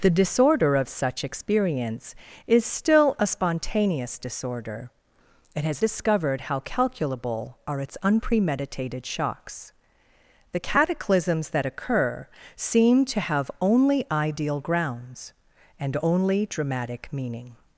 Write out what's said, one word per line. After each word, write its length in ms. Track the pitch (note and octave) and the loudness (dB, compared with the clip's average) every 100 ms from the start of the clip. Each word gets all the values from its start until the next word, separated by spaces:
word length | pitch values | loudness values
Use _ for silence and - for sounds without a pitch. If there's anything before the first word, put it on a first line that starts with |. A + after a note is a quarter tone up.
The 80 | F#3+ | 4
disorder 640 | E3+ F#3+ - C4+ D4+ D3+ | 4 2 4 4 6 4
of 140 | C#3 C3 | 4 0
such 340 | - B2+ - | -2 -4 -2
experience 920 | C#3+ - - G#3+ F#3+ C3+ B2 A3+ - - - - - | -8 -8 -2 0 2 0 -2 -4 -10 -20 -20 -20 4
is 180 | A#3 | 4
still 500 | A3+ - - D#4 D4 - | 4 -4 4 6 6 2
a 80 | G#3 | -2
spontaneous 880 | - F3+ E3 - G#3+ G#3 D3+ B2 - | 0 -2 -2 -2 0 0 0 -6 -8
disorder; 720 | B2 - B2+ B2 A2 G#2+ A#2+ _ _ _ _ _ _ | -10 -8 -6 -6 -8 -10 -12 _ _ _ _ _ _
it 80 | D#3+ | -6
has 200 | D#3 D3 | -4 0
discovered 640 | A3 - A3 G#3 D#3 C3+ | -2 0 0 2 0 -2
how 200 | - C3+ | -4 -6
calculable 1000 | - - B3+ - D3 B2+ B2 A2+ B2 - - | -4 -2 -2 0 -4 -4 -4 -6 -6 -12 -8
are 120 | C#3+ | -6
its 200 | C#3 - | -6 -2
unpremeditated 1000 | G3 A3 - A3 F3+ C#3 C#3 - C3 C3 | 0 0 2 0 2 -2 -6 -6 -6 -8
shocks. 680 | - - C#3 - - - - _ _ _ _ _ _ _ _ | -8 -4 -4 -4 -14 -18 -20 _ _ _ _ _ _ _ _
The 80 | F3 | -6
cataclysms 880 | - C#4 D#4+ F4 - F#3+ F3 D#3+ D3+ | 0 2 2 0 2 2 2 -2 0
that 160 | D#3 C3+ | -2 -2
occur 600 | - - A3+ B2 B2 C3 - - - | -6 -2 0 0 -2 -14 -20 -20 -12
seem 480 | - A#3 A#3 B3+ C4 | 0 4 6 4 2
to 80 | G#3 | -2
have 300 | E3+ D3 C3+ - | 0 -2 -2 -2
only 460 | F#3+ A#3+ C#4 C#4+ - | 2 4 4 2 0
ideal 480 | D3+ D3+ D3+ D3 C#3+ | -2 -2 -2 -2 -2
grounds 760 | C#3 E3+ D#3+ A#2+ B2 B2 - _ _ _ _ _ | -2 -2 -2 -6 -12 -16 -18 _ _ _ _ _
and 200 | C#3 C3+ | -4 0
only 440 | E3 F3+ F#3+ G3 G#3 | 2 2 2 2 0
dramatic 680 | - C#3+ B2+ A#2+ B2 - | -2 -2 -2 -4 -8 -8
meaning. 440 | C#3 B2+ A#2 B2 A2+ _ | -6 -6 -8 -12 -20 _